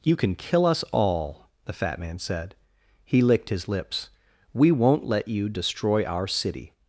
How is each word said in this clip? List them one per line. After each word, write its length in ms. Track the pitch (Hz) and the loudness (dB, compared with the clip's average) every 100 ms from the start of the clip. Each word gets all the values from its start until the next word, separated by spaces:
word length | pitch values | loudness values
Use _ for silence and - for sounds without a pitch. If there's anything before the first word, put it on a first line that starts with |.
"You 120 | 151 | 2
can 200 | 165 107 | 2 0
kill 300 | 87 - 175 | -2 0 2
us 180 | 175 160 - | 4 0 -2
all," 580 | 123 101 87 73 - _ _ | 0 2 0 -4 -10 _ _
the 80 | - | -14
fat 260 | - 90 73 | -6 -4 -4
man 200 | 82 87 | -8 -8
said. 360 | - 87 87 - _ _ _ _ | -6 -6 -6 -14 _ _ _ _
He 180 | _ 127 | _ 2
licked 280 | 123 113 - | 4 4 2
his 180 | 95 - | -6 -4
lips. 420 | 98 - - - _ _ _ _ | -6 -4 -10 -10 _ _ _ _
"We 180 | 117 156 | 2 4
won't 340 | 143 120 151 117 | 6 4 2 0
let 220 | 104 107 | -4 -2
you 220 | 104 104 | -4 -4
destroy 540 | 104 - - 107 107 | -4 -6 -2 0 0
our 220 | 95 87 95 | 0 -4 -4
city." 480 | - 98 71 62 _ | -4 -4 -6 -14 _